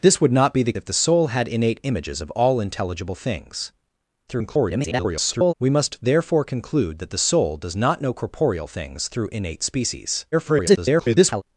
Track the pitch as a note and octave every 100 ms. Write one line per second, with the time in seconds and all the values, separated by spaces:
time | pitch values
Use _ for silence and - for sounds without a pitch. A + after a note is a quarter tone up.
0 | F#3 - C#3 C3 C3+ C3+ A#2+ A#2 - -
1 | - E3+ D#3 B2 A#2+ A2+ A#2 A2+ C#3 G2+
2 | D2+ C#2+ D#2 A2 B2 B2+ G2+ - F#2 F2
3 | F#2+ F2+ C3 F2 - - - _ _ _
4 | _ _ _ B2 A2 D3+ G#2 A2 C#3+ -
5 | G2+ D#2 - - F3+ E3 C3 D3 C#3 -
6 | A#2 D3+ - D#3+ C#3 B2+ - D3+ F2+ D#2
7 | F2+ G2 - E3+ F2+ D2+ F2 F2 B2 E3+
8 | C#3 A#2 G#2 - D3 F2 D2+ - D2 C#2
9 | - B2 G#2+ A2 F#2 D#2+ - C3+ A#2 -
10 | - - - D#3+ - D3+ - G3 F2 D#3+
11 | - F3+ F#3 G#2 -